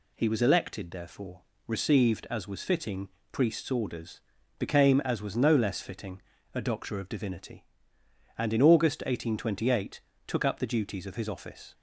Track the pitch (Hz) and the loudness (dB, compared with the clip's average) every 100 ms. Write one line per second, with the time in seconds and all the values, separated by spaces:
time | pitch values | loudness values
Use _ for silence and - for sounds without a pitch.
0 | _ _ 113 107 120 170 - - 90 90 | _ _ -2 2 4 4 0 -10 -8 -10
1 | 85 - 95 92 _ _ - 113 - 143 | -10 -12 -12 -14 _ _ -6 -4 4 4
2 | 120 107 - 117 101 98 - 180 - 95 | 6 2 -4 -8 -6 -8 -2 -2 -2 -6
3 | 101 _ _ - 120 - - 127 101 85 | -8 _ _ 0 0 0 -4 -2 -2 -6
4 | 82 - _ _ _ _ - 143 139 135 | -12 -18 _ _ _ _ 0 4 6 6
5 | 127 113 104 104 143 151 107 - - 95 | 2 -4 -4 2 4 4 2 -2 -10 -10
6 | 95 92 _ _ _ 127 120 110 - 101 | -10 -12 _ _ _ -6 -4 -4 -4 -6
7 | 92 101 104 90 - 95 _ _ _ _ | -6 -6 -6 -6 -10 -18 _ _ _ _
8 | _ _ _ - 113 113 147 170 165 - | _ _ _ -4 0 6 8 8 6 0
9 | 131 123 117 107 120 101 117 117 98 - | -4 -2 -2 -2 -2 0 2 0 -2 -12
10 | _ _ - 151 139 - 117 117 104 98 | _ _ -6 -2 -2 -2 -2 -2 -2 -6
11 | 92 104 107 95 92 - - _ | -8 -6 -6 -6 -10 -16 -20 _